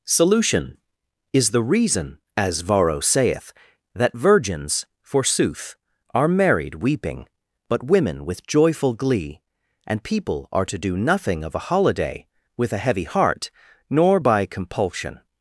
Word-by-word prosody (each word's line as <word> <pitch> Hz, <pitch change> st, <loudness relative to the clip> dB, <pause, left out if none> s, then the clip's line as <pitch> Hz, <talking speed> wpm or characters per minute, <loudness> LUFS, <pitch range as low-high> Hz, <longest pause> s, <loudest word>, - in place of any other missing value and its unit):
Solution. 170 Hz, -, +3 dB, 0.5 s
Is 130 Hz, -6 st, +4 dB
the 120 Hz, -, +2 dB
reason, 135 Hz, -, +1 dB, 0.2 s
as 90 Hz, -5 st, 0 dB
Varro 85 Hz, -5 st, +2 dB
saith, -, -, +2 dB, 0.4 s
that 120 Hz, 0 st, 0 dB
virgins, 100 Hz, -, +2 dB, 0.2 s
forsooth, -, -, 0 dB, 0.4 s
are 150 Hz, -, +3 dB
married 185 Hz, 0 st, +2 dB
weeping, 140 Hz, +6 st, -4 dB, 0.4 s
but -, -, -2 dB
women 70 Hz, +1 st, +1 dB
with 90 Hz, +1 st, -8 dB
joyful 150 Hz, -4 st, +3 dB
glee, 110 Hz, -, -3 dB, 0.4 s
and 110 Hz, 0 st, -4 dB
people 215 Hz, -3 st, -4 dB
are 95 Hz, -, 0 dB
to 95 Hz, -, -7 dB
do 95 Hz, -3 st, -3 dB
nothing 105 Hz, -, 0 dB
of 80 Hz, -, -10 dB
a -, -, -7 dB
holiday -, -, 0 dB, 0.3 s
with 120 Hz, -1 st, -2 dB
a 105 Hz, -, -3 dB
heavy -, -, 0 dB
heart -, -, 0 dB, 0.4 s
nor 180 Hz, +7 st, +5 dB
by 105 Hz, -, +3 dB
compulsion'? 95 Hz, -1 st, -6 dB
115 Hz, 130 wpm, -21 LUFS, -, 0.5 s, nor